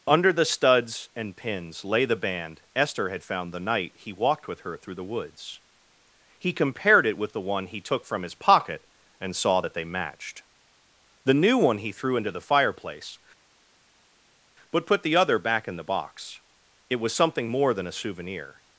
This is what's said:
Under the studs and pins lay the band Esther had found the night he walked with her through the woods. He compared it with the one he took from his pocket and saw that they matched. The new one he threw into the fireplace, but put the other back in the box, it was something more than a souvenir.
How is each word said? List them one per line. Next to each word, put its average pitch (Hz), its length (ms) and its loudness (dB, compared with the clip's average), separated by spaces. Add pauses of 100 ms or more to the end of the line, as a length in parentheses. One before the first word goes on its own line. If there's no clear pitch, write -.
Under 175 260 6
the 160 120 4
studs 123 680 2
and 107 220 -6
pins 90 480 -8
lay 110 200 2
the 117 100 0
band 87 460 -6 (140)
Esther 123 340 0
had 92 140 -8
found 90 300 -6
the 90 60 -8
night 98 360 -2
he - 160 -16
walked 120 360 -2
with 85 140 -10
her 82 140 -10
through 92 200 -14
the 90 80 -10
woods. 92 580 -10 (760)
He 180 140 -4
compared 170 520 4
it 101 140 0
with 104 140 -4
the 110 80 -4
one 95 260 -2
he 101 140 -12
took 127 220 -4
from 98 200 -4
his 85 100 -10
pocket - 540 2 (320)
and 92 160 -6
saw 92 260 2
that 85 140 -4
they 85 100 -4
matched. 82 600 -8 (800)
The 131 80 4
new 190 240 4
one 127 220 4
he 104 120 -8
threw 127 240 -4
into 104 160 -2
the 87 100 -8
fireplace, 98 800 -2 (1500)
but 165 140 0
put 196 180 2
the 156 100 0
other 160 240 4
back 110 300 0
in 92 80 -6
the 82 80 -10
box, 80 580 -6 (480)
it 123 100 -2
was 113 140 0
something 147 380 2
more 131 240 2
than 95 120 -4
a 85 60 -8
souvenir. 87 680 -10 (180)